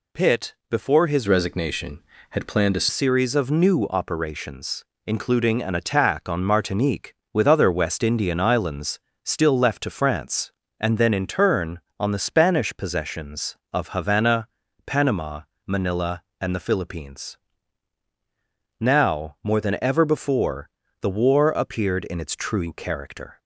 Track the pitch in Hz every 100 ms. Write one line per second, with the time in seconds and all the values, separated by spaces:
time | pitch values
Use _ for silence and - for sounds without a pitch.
0 | _ - 175 120 - _ _ 113 - 151
1 | 165 143 107 92 87 - 82 - 73 71
2 | _ - - - - 107 101 95 - -
3 | 135 127 127 143 131 156 185 170 104 92
4 | - 82 78 76 - 67 69 - _ _
5 | - 107 - 123 113 113 92 87 - 147
6 | 123 76 - 87 95 107 101 98 139 101
7 | - _ _ 104 107 156 107 87 85 -
8 | 113 117 95 85 101 120 87 71 73 -
9 | _ _ - - 151 127 123 - 101 -
10 | 139 92 60 - - _ _ _ 110 113
11 | 117 101 95 - 196 120 82 87 _ _
12 | 104 101 - - 175 170 113 - 92 85
13 | 76 - 73 76 - - _ 92 87 92
14 | 85 104 117 117 110 _ _ _ - 143
15 | 143 95 78 76 - _ - 98 92 87
16 | 87 87 _ _ 92 90 - 101 87 87
17 | 69 69 - - _ _ _ _ _ _
18 | _ _ _ _ _ _ _ _ 117 147
19 | 117 76 78 - 104 107 104 98 127 135
20 | 156 151 - 131 85 69 71 _ _ _
21 | 101 95 127 139 151 - 131 - 98 92
22 | - 87 76 - - 104 85 - - 76
23 | 69 - 76 -